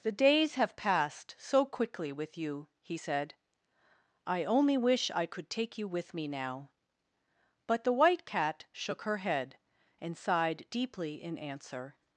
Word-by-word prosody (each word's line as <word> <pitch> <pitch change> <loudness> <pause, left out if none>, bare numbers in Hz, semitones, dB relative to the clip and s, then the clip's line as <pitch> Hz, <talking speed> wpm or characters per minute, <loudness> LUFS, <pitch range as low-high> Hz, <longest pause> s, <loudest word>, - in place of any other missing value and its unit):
"The 220 - +1
days 285 +7 +6
have 235 -4 +2
passed 180 -8 0
so 270 0 +4
quickly 230 - -4
with 150 +3 -8
you," 150 -2 -6
he 170 - -7
said, 145 -2 -3 0.9
"I 180 -1 -1
only 275 +5 +5
wish 250 0 +3
I 170 - 0
could 170 -1 -11
take 225 +1 -3
you 210 -1 -4
with 175 0 -5
me 160 -3 -5
now." 135 -1 -6 1.0
But 230 0 +1
the 250 - +3
White 335 +6 +6
Cat - - -1
shook - - -5
her 210 -1 -1
head 140 -10 -2 0.4
and 165 +1 -7
sighed 165 -3 0
deeply 190 -12 -4
in 170 -2 -7
answer. 140 -2 -10
175 Hz, 160 wpm, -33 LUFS, 150-235 Hz, 1.0 s, days